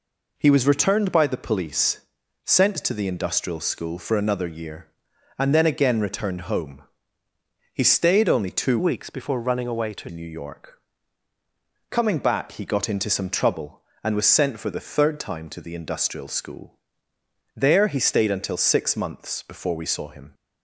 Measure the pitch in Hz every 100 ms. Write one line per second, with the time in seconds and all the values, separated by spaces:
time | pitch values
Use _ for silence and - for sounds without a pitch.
0 | _ _ _ _ 147 139 127 143 - 208
1 | 202 165 147 127 - 101 80 - - -
2 | _ _ _ _ - - 202 196 - 107
3 | 98 90 87 - - 82 - - 82 87
4 | - 107 104 98 87 80 80 80 - _
5 | _ _ _ - 135 156 160 135 135 113
6 | 104 - 104 90 85 104 73 69 - _
7 | _ _ _ _ _ _ _ - 127 -
8 | 170 196 202 131 95 - - 120 180 127
9 | - 135 - 127 117 123 123 117 110 104
10 | - 85 82 78 73 - - - _ _
11 | _ _ _ _ _ _ _ _ _ -
12 | 220 165 123 104 - - 98 101 - 101
13 | 107 - 92 - 120 82 76 - _ _
14 | 110 104 - - 139 110 107 87 - -
15 | 151 147 - 82 80 - 82 85 82 78
16 | - 78 69 - - 71 - _ _ _
17 | _ _ _ _ _ - 139 180 208 139
18 | - 120 110 95 - 90 - 147 - 107
19 | 87 - - - - - 92 82 80 -
20 | 76 69 71 _ _ _